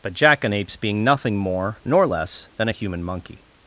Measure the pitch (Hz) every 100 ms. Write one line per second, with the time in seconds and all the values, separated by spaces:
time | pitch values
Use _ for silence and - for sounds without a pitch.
0 | 98 92 151 147 120 101 98 - 107 104
1 | 117 139 123 101 95 92 98 110 117 170
2 | 170 82 80 - - - 110 110 101 87
3 | 87 92 - - _ _